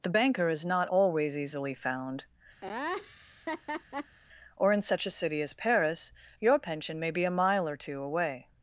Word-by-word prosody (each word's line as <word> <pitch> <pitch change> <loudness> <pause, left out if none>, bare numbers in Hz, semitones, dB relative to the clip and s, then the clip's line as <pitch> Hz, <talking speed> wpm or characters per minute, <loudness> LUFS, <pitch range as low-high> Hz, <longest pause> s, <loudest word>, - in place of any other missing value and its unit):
The 185 +3 +2
banker 215 -7 +4
is 160 +1 -1
not 180 0 +2
always 160 -6 +2
easily 140 -1 -3
found, 130 +1 -5 2.3
or 195 - +5
in 205 - +4
such 195 -1 +1
a 190 - +1
city 155 -3 0
as 145 -2 -2
Paris 165 - +2 0.3
your 255 +7 +5
pension 160 - -5
may 165 0 -1
be 175 +2 0
a 180 0 +1
mile 185 -1 +3
or 145 - -5
two 140 -1 -8
away. 145 -2 -2
165 Hz, 160 wpm, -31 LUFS, 145-185 Hz, 2.3 s, or